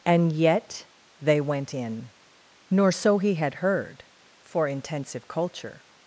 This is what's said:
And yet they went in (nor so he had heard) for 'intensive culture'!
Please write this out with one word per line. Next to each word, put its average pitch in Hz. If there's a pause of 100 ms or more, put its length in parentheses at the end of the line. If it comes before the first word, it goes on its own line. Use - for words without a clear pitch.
And 170
yet 160 (340)
they 147
went 143
in 117 (580)
(nor 196
so 208
he 196
had 151
heard) 170 (400)
for 160
'intensive 139
culture'! - (240)